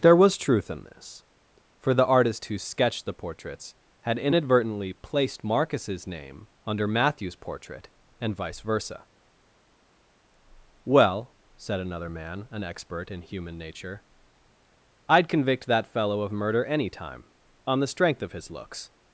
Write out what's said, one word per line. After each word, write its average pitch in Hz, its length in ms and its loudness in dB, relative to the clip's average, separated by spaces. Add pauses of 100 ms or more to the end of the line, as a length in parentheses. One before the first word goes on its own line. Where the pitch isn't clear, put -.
There 170 140 10
was 190 200 6
truth - 360 2
in 65 120 -8
this; - 420 -20 (520)
for 131 160 0
the 127 140 4
artist 123 380 4
who 104 120 -6
sketched - 480 -2
the 98 80 -6
portraits, - 640 -12 (240)
had 117 180 -4
inadvertently 120 760 2
placed - 500 -4
Marcus's 110 640 -2
name 73 400 -14 (180)
under 107 220 -2
Matthew's 107 480 -2
portrait, - 540 -14 (300)
and 113 160 -4
vice 85 260 -8
versa. - 440 -6 (1800)
"Well," 120 500 4 (200)
said 101 240 -6
another 85 300 -6
man, 82 420 -10
an 107 140 -8
expert 87 480 -10
in 87 100 -10
human 85 360 -10
nature, 87 460 -12 (1040)
"I'd 170 180 6
convict 131 380 2
that 113 260 2
fellow 104 300 0
of 98 100 -4
murder 107 320 0
any 135 260 -2
time, 65 360 -14 (420)
on 135 140 2
the 135 120 -2
strength 165 280 0
of 95 100 -6
his 85 180 -12
looks. - 420 -14 (220)